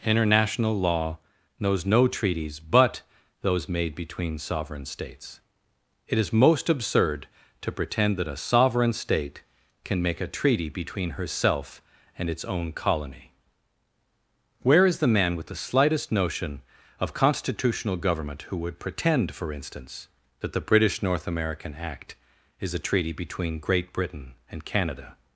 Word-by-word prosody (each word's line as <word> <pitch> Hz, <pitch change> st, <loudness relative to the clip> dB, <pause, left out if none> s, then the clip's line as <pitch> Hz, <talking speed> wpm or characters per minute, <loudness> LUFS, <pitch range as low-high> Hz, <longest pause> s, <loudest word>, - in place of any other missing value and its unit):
International 110 Hz, 0 st, +4 dB
Law 85 Hz, -4 st, 0 dB, 0.4 s
knows 100 Hz, -3 st, 0 dB
no 115 Hz, +6 st, +6 dB
treaties 80 Hz, -10 st, -2 dB
but 110 Hz, +10 st, +5 dB, 0.4 s
those 90 Hz, -3 st, 0 dB
made 85 Hz, -3 st, -2 dB
between 85 Hz, -1 st, -5 dB
Sovereign 75 Hz, -2 st, -5 dB
States. 70 Hz, -, -10 dB, 0.7 s
It -, -, 0 dB
is 110 Hz, +1 st, 0 dB
most 140 Hz, +9 st, +6 dB
absurd 100 Hz, -, +1 dB, 0.3 s
to -, -, -4 dB
pretend 105 Hz, -2 st, 0 dB
that 90 Hz, -2 st, -2 dB
a 70 Hz, -3 st, -7 dB
Sovereign 120 Hz, -, +4 dB
State 75 Hz, -8 st, -3 dB, 0.4 s
can 90 Hz, -, -1 dB
make 85 Hz, -2 st, -1 dB
a -, -, -3 dB
treaty 80 Hz, -2 st, +1 dB
between 90 Hz, +2 st, -5 dB
herself 70 Hz, 0 st, -1 dB, 0.4 s
and 85 Hz, -1 st, -3 dB
its 80 Hz, 0 st, -4 dB
own 85 Hz, -3 st, -4 dB
colony. 70 Hz, -4 st, -3 dB, 1.3 s
Where 155 Hz, +9 st, +8 dB
is 185 Hz, -3 st, +2 dB
the -, -, +3 dB
man 95 Hz, -7 st, +4 dB
with 80 Hz, -, -8 dB
the -, -, -9 dB
slightest 145 Hz, +4 st, +2 dB
notion 85 Hz, -, -1 dB, 0.4 s
of -, -, -3 dB
Constitutional 115 Hz, -5 st, +1 dB
Government 80 Hz, -6 st, -2 dB
who 95 Hz, -, -6 dB
would 85 Hz, 0 st, -6 dB
pretend, 125 Hz, -, 0 dB
for 80 Hz, -4 st, -6 dB
instance, 65 Hz, -2 st, -11 dB, 0.3 s
that -, -, -6 dB
the -, -, -1 dB
British 110 Hz, -3 st, +4 dB
North 90 Hz, -3 st, -1 dB
American 80 Hz, -3 st, -4 dB
Act 80 Hz, -2 st, -9 dB, 0.4 s
is -, -, -4 dB
a -, -, -2 dB
treaty 85 Hz, -4 st, 0 dB
between 80 Hz, 0 st, -5 dB
Great 90 Hz, +3 st, 0 dB
Britain 75 Hz, -9 st, -5 dB, 0.2 s
and -, -, -11 dB
Canada. -, -, -3 dB
90 Hz, 145 wpm, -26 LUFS, 80-110 Hz, 1.3 s, Where